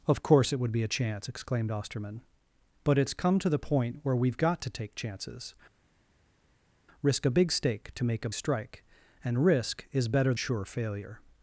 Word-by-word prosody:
"Of 150 Hz, -, +3 dB
course, 145 Hz, -5 st, +7 dB
it 140 Hz, -, -1 dB
would 120 Hz, -2 st, -1 dB
be 115 Hz, +1 st, 0 dB
a 110 Hz, -, -1 dB
chance," 110 Hz, -1 st, -2 dB
exclaimed 125 Hz, -3 st, -3 dB
Osterman. 105 Hz, +1 st, -7 dB, 0.6 s
"But 145 Hz, -1 st, +4 dB
it's 140 Hz, -, +3 dB
come 180 Hz, +1 st, +3 dB
to 190 Hz, -1 st, +1 dB
the 150 Hz, -3 st, +2 dB
point 130 Hz, -3 st, -1 dB
where 135 Hz, -3 st, 0 dB
we've 125 Hz, -1 st, +1 dB
got 165 Hz, +2 st, +2 dB
to 130 Hz, -, -5 dB
take 110 Hz, -4 st, -9 dB
chances, 105 Hz, -5 st, -8 dB, 1.5 s
risk 140 Hz, 0 st, +2 dB
a 130 Hz, -, +2 dB
big 180 Hz, -3 st, +5 dB
stake 105 Hz, -3 st, -1 dB
to 125 Hz, -, -5 dB
make 115 Hz, -2 st, -1 dB
a -, -, -3 dB
strike, -, -, -4 dB, 0.4 s
and 125 Hz, +5 st, +1 dB
risk 155 Hz, -12 st, +3 dB
is 130 Hz, -4 st, +1 dB
better 130 Hz, +1 st, +3 dB
sure 115 Hz, -4 st, -2 dB
failure." 105 Hz, -2 st, -7 dB
125 Hz, 185 wpm, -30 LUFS, 110-140 Hz, 1.5 s, course